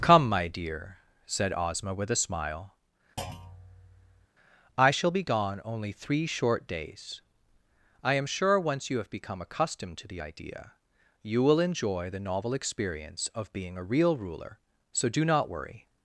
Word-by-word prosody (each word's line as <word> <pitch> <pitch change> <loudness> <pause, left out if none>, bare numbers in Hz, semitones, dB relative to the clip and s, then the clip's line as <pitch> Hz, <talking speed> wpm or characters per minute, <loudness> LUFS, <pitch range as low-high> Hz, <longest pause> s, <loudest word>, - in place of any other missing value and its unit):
"Come, 170 -6 +10
my 95 -5 +2
dear," 85 +2 -8 0.3
said 95 -2 0
Ozma 85 +3 -2
with 100 +3 -4
a 120 - +2
smile. 85 +1 -1 2.0
"I 130 +1 +9
shall 175 +5 +3
be 195 +2 0
gone 100 - 0
only 110 -2 -6
three 150 +8 -1
short 120 -7 0
days. - - -8 0.8
I 130 - +3
am 140 0 +2
sure 195 +7 +4
once 145 -6 -2
you 130 - 0
have 105 - -6
become - - -9
accustomed 85 -3 -3
to - - -11
the 90 -4 -10
idea, 80 -1 -12 0.5
you 115 +3 +1
will 150 +3 +7
enjoy 100 - 0
the 95 0 -8
novel 100 +6 -2
experience 90 - -3
of - - -7
being 90 -2 -8
a 90 - -8
real 160 - +4
ruler, 95 -9 -10 0.4
so 125 - +3
do 150 +7 +2
not 160 -2 +4
worry." - - -10
110 Hz, 155 wpm, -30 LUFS, 90-140 Hz, 2.0 s, Come